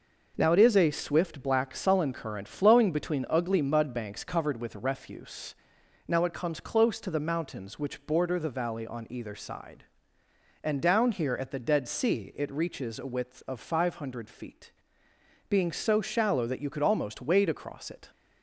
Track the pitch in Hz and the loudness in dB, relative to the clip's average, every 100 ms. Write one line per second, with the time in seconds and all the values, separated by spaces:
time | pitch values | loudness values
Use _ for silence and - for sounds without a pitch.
0 | _ _ _ - 160 175 233 202 160 - | _ _ _ -2 2 8 8 8 4 0
1 | - 147 185 139 131 131 135 - 190 190 | 2 2 2 -4 0 0 0 -2 2 2
2 | 147 120 113 104 98 - 196 240 214 147 | 2 -2 -6 -6 -8 4 8 8 6 0
3 | - 143 127 165 175 190 139 151 151 117 | -2 -2 0 0 2 0 2 2 2 -2
4 | 107 - - 170 147 113 117 104 123 135 | -6 -8 -4 -2 -2 -4 -6 -4 -4 -4
5 | - 101 - - - - _ _ _ _ | -10 -14 -14 -14 -14 -18 _ _ _ _
6 | - 170 175 - 175 160 - 220 226 - | -2 0 0 -2 -6 -6 -2 4 4 2
7 | - 151 156 170 156 - 98 - 147 - | -4 -2 -2 -4 -4 -10 -12 -6 -6 -6
8 | - 156 175 180 151 123 117 113 113 117 | -2 0 2 0 -2 -4 -4 -4 -6 -8
9 | 113 123 104 101 - - - - - _ | -8 -8 -8 -10 -10 -10 -12 -20 -20 _
10 | _ _ _ _ _ _ 156 143 170 202 | _ _ _ _ _ _ -4 2 4 4
11 | 247 202 147 123 135 135 117 147 127 - | 2 2 0 0 -4 -4 2 2 0 -2
12 | 247 131 95 - 143 143 170 - 123 110 | 0 0 -4 -6 -4 -2 -4 -2 -6 -6
13 | 131 123 123 - - 127 - 165 175 - | -4 -4 -6 -10 -10 -10 -2 0 0 -2
14 | 139 120 110 - 107 _ - _ _ _ | -8 -8 -12 -12 -14 _ -20 _ _ _
15 | _ _ _ _ _ 202 208 - - 214 | _ _ _ _ _ 2 2 -2 0 0
16 | - - 214 147 117 127 143 143 147 214 | 0 0 2 2 0 -2 -4 0 2 2
17 | 107 - 131 196 202 196 - - - - | -2 -6 2 2 2 -2 -8 -12 -14 -16
18 | - _ _ _ | -20 _ _ _